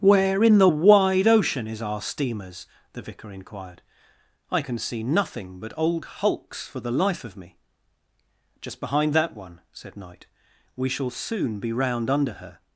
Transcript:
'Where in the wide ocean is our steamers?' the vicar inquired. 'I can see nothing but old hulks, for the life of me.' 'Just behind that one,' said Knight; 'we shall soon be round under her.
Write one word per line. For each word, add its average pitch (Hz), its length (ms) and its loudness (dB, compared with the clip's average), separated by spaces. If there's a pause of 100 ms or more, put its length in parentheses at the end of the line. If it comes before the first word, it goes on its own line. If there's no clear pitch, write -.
'Where 190 420 4
in 220 140 8
the 196 100 8
wide 190 600 6
ocean 190 400 2
is 110 140 -8
our 107 200 -4
steamers?' 104 640 -6 (260)
the 120 80 -10
vicar 104 320 -12
inquired. 95 480 -12 (680)
'I 170 120 0
can 127 180 -4
see 113 240 -6
nothing 113 580 -4
but 107 160 -10
old 165 300 -2
hulks, - 600 -4
for - 120 -10
the 120 120 -6
life 175 320 -2
of 95 120 -14
me.' 90 220 -16 (1040)
'Just - 180 -12
behind 151 360 0
that 160 200 0
one,' 87 240 -16 (120)
said - 260 -16
Knight; 92 300 -16 (480)
'we 131 120 -2
shall 127 220 -4
soon 123 500 -4
be 113 140 -4
round 120 380 -2
under 139 220 0
her. 87 260 -16 (160)